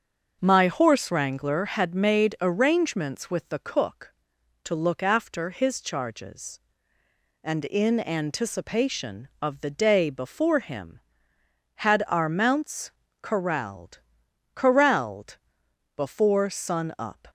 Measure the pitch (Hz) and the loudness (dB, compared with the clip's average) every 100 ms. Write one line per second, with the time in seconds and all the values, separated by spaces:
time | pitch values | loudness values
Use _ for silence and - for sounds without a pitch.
0 | _ _ _ _ 185 190 185 - 330 277 | _ _ _ _ 4 6 6 6 6 6
1 | - 170 139 131 143 151 196 - 175 180 | 2 -2 -2 -2 -2 -2 -2 -2 -2 2
2 | 208 214 214 - 180 175 269 339 330 202 | 2 4 2 0 -2 2 2 2 0 -2
3 | 147 131 - 175 _ 151 - - - _ | -4 -6 -6 -6 _ -8 -2 -2 -2 _
4 | - _ _ _ _ _ - 160 170 165 | -20 _ _ _ _ _ -8 -2 -2 0
5 | 190 220 - - 170 - 262 - - 151 | 0 0 -2 -8 -8 -2 -2 -2 -8 -6
6 | 123 - 98 - - - _ _ _ _ | -6 -8 -16 -14 -16 -18 _ _ _ _
7 | _ _ _ _ - 160 - 208 214 233 | _ _ _ _ -4 -4 -2 0 2 0
8 | 156 160 151 - 233 - - 220 269 - | 0 -4 -4 -4 -4 -6 -4 -2 -2 -4
9 | 120 98 127 _ 147 139 147 143 214 202 | -10 -12 -16 _ -6 -4 -8 0 4 4
10 | 160 131 127 - 320 302 - 117 85 87 | 2 -4 -10 -2 0 2 -2 -12 -12 -18
11 | _ _ _ _ _ _ _ - 214 208 | _ _ _ _ _ _ _ -2 2 2
12 | - 170 160 170 233 285 302 - - _ | 2 0 0 0 2 0 -2 -10 -14 _
13 | _ _ - 208 180 151 107 95 87 - | _ _ -4 -2 -2 -4 -4 -12 -18 -20
14 | _ _ _ _ _ - 262 254 285 185 | _ _ _ _ _ 2 4 6 6 4
15 | 113 98 - - _ _ _ _ _ - | -2 -8 -14 -20 _ _ _ _ _ -6
16 | 143 - 208 196 196 - - 165 160 - | -6 2 2 2 0 -6 -4 -2 -4 -6
17 | 110 - - | -10 -10 -20